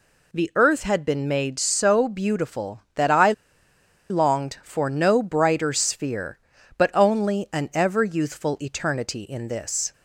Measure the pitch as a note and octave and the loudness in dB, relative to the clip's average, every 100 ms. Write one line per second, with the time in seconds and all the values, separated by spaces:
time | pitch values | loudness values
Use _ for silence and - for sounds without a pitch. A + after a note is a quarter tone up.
0 | _ _ _ E3 E3 - C4 D#4 F#3+ G3 | _ _ _ -6 -2 4 4 2 0 -2
1 | D3+ C#3+ C#3 C#3 C3+ C3 - - G3+ G#3 | 0 -2 0 -2 -2 -4 -4 0 2 2
2 | B3+ F#3+ G3 G#3 D#3+ B2 G2+ G#2+ _ - | 0 -2 -2 -2 -4 -6 -8 -10 _ -2
3 | C#3+ D3+ G3 G#3+ _ _ _ _ _ _ | 2 6 4 4 _ _ _ _ _ _
4 | _ F3 D3+ C#3 C#3 - - - C#3 C#3 | _ 2 2 2 -2 -10 -8 -4 -2 0
5 | F3 A3+ G3+ D#3 D#3+ D#3+ D3+ C3+ - - | 2 2 0 2 2 2 -2 -2 -4 -4
6 | C#3+ A2 E2+ - _ _ _ - F3+ F#3 | -6 -6 -8 -12 _ _ _ 0 2 4
7 | G3+ A3 G3+ G3+ - D#3+ C#3+ D#3 F#3 G#3 | 4 4 -2 -2 -4 -6 -2 0 0 0
8 | A3 E3 D3+ - D#3 C#3 C#3+ - E3 C3+ | 0 -2 -4 -2 -4 -4 -8 -6 -4 -2
9 | A#2 A#2+ G2+ C3 A#2 A2+ - - - _ | -4 -8 -10 -10 -6 -8 -6 -6 -6 _